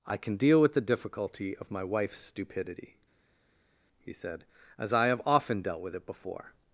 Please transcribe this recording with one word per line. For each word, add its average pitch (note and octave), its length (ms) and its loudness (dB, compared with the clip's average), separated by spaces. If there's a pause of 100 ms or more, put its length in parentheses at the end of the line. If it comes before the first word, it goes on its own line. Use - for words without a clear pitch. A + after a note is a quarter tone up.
"I G#2 120 -4
can G#2+ 180 -4
deal C#3+ 240 8
with D3+ 140 6
the C#3 80 2
difficulty G#2 760 -4
of - 120 -12
my F#2+ 140 -4
wife's G2+ 340 -2
stupidity," - 800 -10 (1040)
he - 120 -14
said, E2+ 320 -10 (320)
"as A2+ 160 -4
I A#2 140 4
have B2 200 2
often B2 360 4
dealt F2 200 -4
with F2+ 120 -6
it F2+ 120 -8
before. - 480 -12 (200)